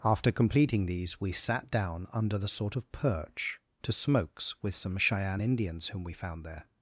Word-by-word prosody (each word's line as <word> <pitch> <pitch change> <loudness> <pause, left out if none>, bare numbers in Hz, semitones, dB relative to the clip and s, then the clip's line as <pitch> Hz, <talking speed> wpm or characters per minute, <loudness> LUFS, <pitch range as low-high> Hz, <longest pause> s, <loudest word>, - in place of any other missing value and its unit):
After 110 +3 +3
completing 115 -4 +3
these 90 0 -2
we 100 -2 -3
sat 115 +7 +3
down 95 -5 -3
under 105 -2 -2
the 100 - -4
sort 105 0 +2
of 125 - -7
perch, - - -4 0.2
to - - -3
smokes - - +3
with 100 -3 -4
some 95 +3 +1
Cheyenne 95 0 +1
Indians 105 -8 -1
whom 95 -4 -9
we 85 - -10
found 80 -2 -10
there. 80 -1 -14
100 Hz, 185 wpm, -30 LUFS, 90-110 Hz, 0.2 s, After